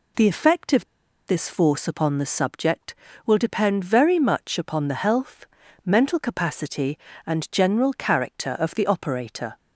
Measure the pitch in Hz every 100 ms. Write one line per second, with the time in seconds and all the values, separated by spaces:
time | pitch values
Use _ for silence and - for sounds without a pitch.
0 | _ - 214 - 302 339 - 254 - _
1 | _ _ - 175 - - 160 143 - -
2 | 151 143 143 - 160 - 160 165 - -
3 | - - - 214 226 - 214 202 180 220
4 | 311 359 247 156 - - - 156 143 135
5 | 196 240 262 - - _ - _ - 208
6 | 277 339 - - 170 - 151 - 135 151
7 | - - - 160 - - 185 214 269 262
8 | - 147 123 - 135 127 160 - 202 190
9 | - 127 117 - 117 - _